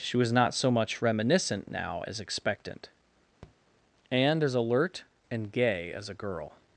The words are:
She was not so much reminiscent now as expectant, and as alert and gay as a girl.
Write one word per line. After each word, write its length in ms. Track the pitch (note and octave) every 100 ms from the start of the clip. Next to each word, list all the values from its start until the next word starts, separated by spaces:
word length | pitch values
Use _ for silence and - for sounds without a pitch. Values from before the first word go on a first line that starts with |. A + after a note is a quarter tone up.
She 160 | - B2
was 140 | A#2
not 240 | B2 A#2+
so 160 | - C3
much 320 | A#2 A2 -
reminiscent 680 | A#2 A2 A2+ F3+ - G#2 -
now 340 | F#2 F2+ F2
as 160 | - A2
expectant, 720 | F2+ - - G2+ - - - _ _ _ _ _ - _ _ _ _ _ _
and 320 | C3 C3+ D#3+
as 140 | D3
alert 480 | B2 A#2 B2 F3+ - - _ _
and 220 | A#2 G#2+
gay 400 | A#2+ A#2+ F#2 E2+
as 160 | - G2+
a 60 |
girl. 460 | F#2 G2+ E2+ D2+ - _